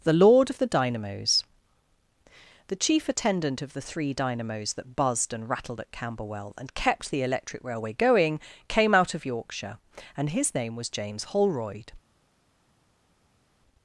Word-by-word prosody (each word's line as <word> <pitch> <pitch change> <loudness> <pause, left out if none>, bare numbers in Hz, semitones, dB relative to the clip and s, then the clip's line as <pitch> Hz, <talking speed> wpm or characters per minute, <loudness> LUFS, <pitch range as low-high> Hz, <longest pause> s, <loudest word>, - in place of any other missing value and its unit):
THE 160 - +4
LORD 230 - +9
OF 280 - -6
THE 260 - +1
DYNAMOS 115 - +2 1.3
The 195 - -3
chief 315 - +2
attendant 185 - 0
of 140 0 -10
the 140 - -8
three 140 +1 -5
dynamos 115 -5 -3
that 125 -1 -14
buzzed 125 -4 +1
and 110 -2 -8
rattled 120 -1 -5
at 110 - -12
Camberwell, 105 -4 -9
and 130 +1 -13
kept 255 - 0
the 145 -5 -1
electric 130 0 -4
railway 115 -3 -7
going, 160 - +4 0.3
came 220 -2 +5
out 180 -1 +5
of 165 -5 -7
Yorkshire, 115 -3 -7 0.4
and 145 +1 -2
his 275 - +1
name 115 -1 -4
was 120 -1 -6
James 105 0 -6
Holroyd. 120 - -1
130 Hz, 145 wpm, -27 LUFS, 115-180 Hz, 1.3 s, LORD